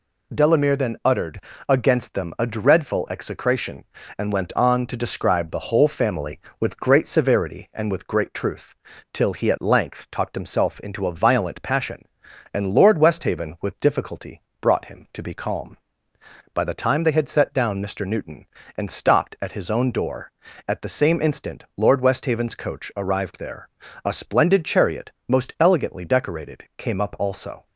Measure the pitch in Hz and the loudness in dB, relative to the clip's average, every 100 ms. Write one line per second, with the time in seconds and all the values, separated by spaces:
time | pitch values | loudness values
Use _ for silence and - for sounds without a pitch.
0 | _ _ _ - 151 160 143 139 123 - | _ _ _ 2 4 4 4 2 -2 0
1 | 131 117 85 76 - - - 135 131 123 | 0 0 -2 -8 -18 -14 0 2 4 2
2 | - 101 87 - 120 107 110 165 147 98 | 0 -4 -4 -4 -4 2 4 4 2 -4
3 | - 98 - 101 123 127 - 69 _ - | -4 -8 -8 -2 0 0 -4 -10 _ -20
4 | - - 104 101 92 - 123 123 123 120 | -16 -6 -2 -2 0 2 2 2 -2 -4
5 | 117 - 107 90 82 87 - 117 151 - | -4 0 0 0 0 -6 0 4 4 2
6 | 113 85 73 73 - _ 113 - 127 139 | -2 -2 -6 -10 -20 _ -4 -2 4 4
7 | - 165 131 113 80 87 - - 107 92 | 4 0 4 2 0 -8 -12 -6 -4 -4
8 | - 107 104 - 110 76 - _ - - | -2 -2 -2 -4 -6 -6 -18 _ -20 -20
9 | _ - 110 90 110 80 98 120 82 - | _ -2 -2 0 -2 0 2 0 0 -12
10 | - - 95 - 92 120 92 - 104 101 | -10 -6 -4 -6 -4 -2 -2 -2 -12 -4
11 | 92 85 113 127 90 - - 135 - - | -6 2 2 2 -2 -8 -4 -4 -4 -12
12 | _ _ - - - 101 98 104 202 175 | _ _ -20 -20 -8 -4 0 4 6 6
13 | 156 160 117 80 80 78 101 - 143 139 | 2 2 -4 -4 -6 -6 -8 0 0 0
14 | - 85 - - _ _ - 95 - - | -8 -12 -12 -16 _ _ 2 2 -2 -20
15 | - - 87 85 - 92 - - _ _ | -14 -10 -10 -8 -6 -6 -8 -18 _ _
16 | _ _ - - _ - 85 - 120 143 | _ _ -20 -20 _ -4 -4 -2 -2 0
17 | 160 151 143 151 139 - 117 98 101 - | 2 0 0 2 2 2 0 -2 -6 -6
18 | 95 110 - 71 - - - - 101 - | -2 -2 -4 -16 -18 -20 -14 -8 -6 0
19 | - 101 - - 95 104 90 110 127 104 | 4 4 2 -10 -8 -6 -2 0 0 -2
20 | 80 62 - _ - - - 104 101 - | -4 -8 -12 _ -20 -12 -6 -4 -4 0
21 | 151 170 151 139 - 69 - - 107 135 | 2 2 0 -2 -8 -10 -14 2 4 6
22 | 127 127 - 117 117 - - 78 - - | 4 2 -2 -2 -4 -4 -8 -8 -10 -6
23 | 95 95 95 - 73 57 - _ - - | -2 -2 -2 -8 -12 -12 -16 _ -20 -6
24 | 101 - - 107 165 190 156 190 110 73 | -4 -4 0 2 4 2 2 2 2 0
25 | - _ - 127 - - 170 170 110 85 | -12 _ 0 0 0 2 4 4 0 -6
26 | 87 127 113 82 69 - - - - 98 | 0 0 0 -10 -10 -16 -20 -8 -6 -2
27 | 104 - 101 95 - - _ | -4 -2 -4 -4 -10 -12 _